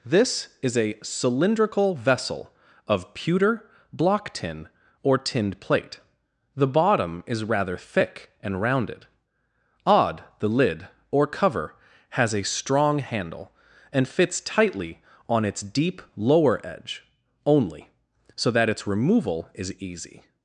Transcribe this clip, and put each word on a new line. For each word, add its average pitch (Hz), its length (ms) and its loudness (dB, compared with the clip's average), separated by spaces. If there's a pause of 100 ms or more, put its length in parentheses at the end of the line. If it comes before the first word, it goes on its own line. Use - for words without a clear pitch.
This 180 600 0
is 123 120 -2
a 110 280 0
cylindrical 202 880 0
vessel 113 580 -2 (360)
of 95 260 -2
pewter, 190 560 0 (240)
block 185 400 0
tin, 80 340 -8 (360)
or 135 140 4
tinned 104 420 -2
plate; - 400 -2 (560)
the 135 140 2
bottom 131 580 2
is 113 160 -4
rather 98 340 -2
thick - 560 -4 (100)
and 98 200 -4
rounded; 123 460 -2 (800)
odd 117 360 4 (160)
the 107 100 0
lid, 101 380 0 (220)
or 143 160 2
cover, 123 500 -2 (360)
has 110 240 0
a 101 80 -2
strong 147 560 0
handle, 87 520 -8 (400)
and 131 160 2
fits - 320 0
tightly 98 640 -2 (280)
on 113 160 2
its 101 180 -4
deep 143 400 -2 (120)
lower 127 500 4
edge - 380 -12 (440)
only, 104 420 2 (460)
so - 160 0
that 113 180 2
its - 160 -4
removal 107 680 0
is 95 280 -8
easy. 90 440 -14 (200)